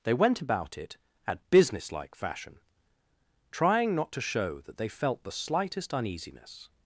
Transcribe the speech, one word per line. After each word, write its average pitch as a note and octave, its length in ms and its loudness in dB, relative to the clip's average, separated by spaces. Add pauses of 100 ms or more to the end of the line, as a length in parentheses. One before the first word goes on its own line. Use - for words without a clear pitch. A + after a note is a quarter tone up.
They A2+ 100 2
went A3 280 4
about A#2 360 -2
it - 200 -12 (300)
at F2+ 240 -6
businesslike D#2+ 640 4
fashion, - 420 -8 (920)
trying G#3+ 420 2
not D#3 200 -2
to C3 80 -6
show F2 400 -2
that - 160 -16
they A2 100 -4
felt - 360 -4
the F#2+ 80 -10
slightest F#3 640 -4
uneasiness. F2+ 760 -6 (160)